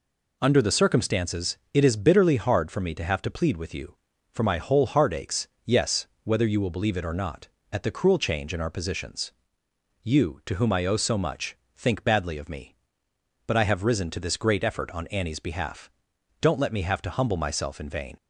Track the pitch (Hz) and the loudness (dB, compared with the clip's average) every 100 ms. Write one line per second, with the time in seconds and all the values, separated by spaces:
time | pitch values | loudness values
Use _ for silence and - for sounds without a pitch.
0 | _ _ _ _ 131 143 104 - 196 135 | _ _ _ _ 4 6 4 4 4 4
1 | - 101 87 85 87 - _ 143 139 107 | 2 -2 -2 -4 -6 -8 _ 4 4 4
2 | 101 196 180 131 123 104 78 - 90 78 | 6 6 6 2 2 2 2 -4 -6 -4
3 | 85 95 110 - 170 85 80 71 65 _ | -2 -2 -2 0 0 0 -6 -8 -12 _
4 | _ _ _ - 107 85 - 143 127 147 | _ _ _ -2 0 0 2 2 4 2
5 | 139 78 - - - _ - 113 76 - | 2 0 -6 -8 -8 _ 2 2 2 -4
6 | - _ - 110 113 104 95 90 107 90 | -6 _ -2 0 2 0 -2 -2 -2 -2
7 | 82 85 95 - - _ _ 101 113 - | -4 -4 -4 -8 -20 _ _ -4 -4 0
8 | 185 180 - 78 71 85 82 - 87 85 | 2 2 0 -4 -4 -4 -4 -4 -6 -6
9 | 58 - - _ _ _ _ _ _ _ | -8 -12 -12 _ _ _ _ _ _ _
10 | 110 143 90 69 - 85 117 92 90 107 | 0 2 2 -2 -8 0 2 2 0 0
11 | - 107 85 65 - - _ _ 123 107 | 0 -2 -2 -6 -12 -12 _ _ -2 0
12 | - 107 87 76 73 71 - _ _ _ | 2 2 0 -8 -8 -12 -14 _ _ _
13 | _ _ _ _ - 113 104 95 107 110 | _ _ _ _ -2 0 2 2 0 0
14 | 82 92 87 - 110 101 113 - 65 82 | -2 -6 -6 -2 0 2 0 -4 -8 -8
15 | 82 101 85 80 90 85 76 - - _ | -6 -4 -4 -6 -8 -6 -6 -8 -20 _
16 | _ _ _ _ 151 135 139 107 85 95 | _ _ _ _ 0 2 -2 -2 -2 -2
17 | 90 104 127 87 73 - 69 - 76 76 | -4 -2 0 0 -2 -4 -6 -8 -8 -8
18 | 65 - | -8 -14